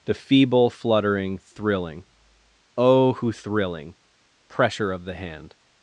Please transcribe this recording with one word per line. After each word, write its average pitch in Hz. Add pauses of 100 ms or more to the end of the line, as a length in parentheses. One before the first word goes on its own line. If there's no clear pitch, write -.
The 139
feeble, 123
fluttering, 101
thrilling 92 (720)
oh, 127
who 117
thrilling! 92 (540)
pressure 110
of 90
the 90
hand! 80 (300)